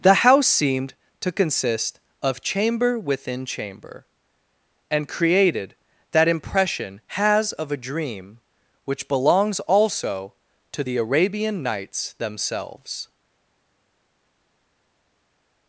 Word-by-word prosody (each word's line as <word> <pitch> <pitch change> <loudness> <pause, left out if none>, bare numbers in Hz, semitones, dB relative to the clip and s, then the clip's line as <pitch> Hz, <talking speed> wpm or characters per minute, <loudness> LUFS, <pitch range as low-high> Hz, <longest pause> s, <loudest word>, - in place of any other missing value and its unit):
The 195 +4 +7
house 265 +2 +8
seemed 135 - +2 0.2
to 180 - -2
consist 130 - 0 0.2
of 130 -2 -1
chamber 230 +4 +1
within 130 - -4
chamber 100 -6 -9 0.8
and 150 -1 0
created 170 - +2 0.4
that 160 +1 +5
impression 165 - -1
has 210 +1 +2
of 155 -2 -7
a 145 - -1
dream 120 - -7 0.5
which 135 0 -4
belongs 175 +10 +3
also 195 - +1 0.4
to 145 - -4
the 125 -2 -4
Arabian 185 - +1
Nights 100 -6 -4
themselves. 105 -2 -6
150 Hz, 95 wpm, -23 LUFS, 125-200 Hz, 0.8 s, house